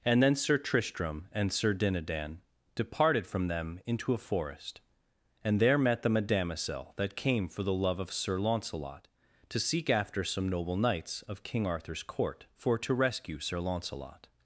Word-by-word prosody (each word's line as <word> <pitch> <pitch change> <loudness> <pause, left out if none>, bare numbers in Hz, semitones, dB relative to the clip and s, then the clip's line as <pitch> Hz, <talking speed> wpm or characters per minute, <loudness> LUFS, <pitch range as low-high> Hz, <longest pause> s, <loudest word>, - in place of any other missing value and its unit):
And 120 +1 +6
then 135 +1 +7
Sir 145 +1 +4
Tristram 95 - -1
and 100 -3 0
Sir 110 -2 +3
Dinadan 80 -5 -2 0.3
departed 115 - +2
from 90 -1 -1
them 85 0 -4
into 120 +2 0
a - - -1
forest, - - -5 0.6
and 105 -1 +3
there 125 +6 +7
met 120 -4 +3
them 110 -2 +3
a - - +3
damosel 95 -6 -1
that 100 0 -2
came 120 -9 +1
for 100 - -6
the 95 0 +1
love 95 -1 +1
of 95 -1 -5
Sir 95 -2 -1
Launcelot 85 -10 -2 0.4
to - - -1
seek 155 +9 +1
after 105 -2 +2
some 95 +2 -1
noble 90 -1 -2
knights 110 -6 0
of 100 -1 -10
King 110 -5 -1
Arthur's 85 -2 -4
court - - -4
for 120 -2 +1
to 115 +3 0
rescue 125 - 0
Sir 85 +5 -3
Launcelot. 90 -6 -6
100 Hz, 175 wpm, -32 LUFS, 90-115 Hz, 0.6 s, then